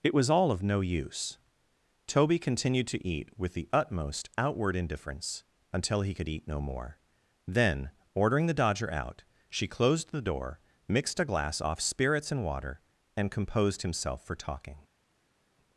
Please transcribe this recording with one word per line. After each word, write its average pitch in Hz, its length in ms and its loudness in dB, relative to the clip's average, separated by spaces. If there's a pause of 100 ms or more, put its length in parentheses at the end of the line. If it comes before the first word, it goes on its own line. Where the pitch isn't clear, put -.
It 185 100 4
was 135 160 4
all 170 220 6
of 92 120 0
no 101 180 4
use. 87 560 -2 (680)
Toby 151 320 4
continued 127 480 0
to - 200 -4
eat 80 300 -2
with 90 160 -2
the 82 180 -6
utmost 82 680 -2
outward 110 380 0
indifference, 80 680 -6 (280)
until 101 300 0
he 98 120 -2
could 85 140 -4
eat 78 200 -6
no 76 120 -2
more; 65 400 -6 (480)
then, 87 440 2 (240)
ordering 120 320 4
the 165 60 0
Dodger 110 380 2
out, 65 320 -4 (260)
she - 180 -2
closed 147 440 2
the 147 100 -4
door, 73 380 -2 (280)
mixed 123 320 0
a 180 60 2
glass 78 360 0
off 78 200 -2
spirits 147 520 0
and 131 120 -2
water, 69 380 -4 (340)
and 101 140 0
composed 101 520 0
himself 78 420 -4
for - 120 -8
talking. 71 420 -10 (1000)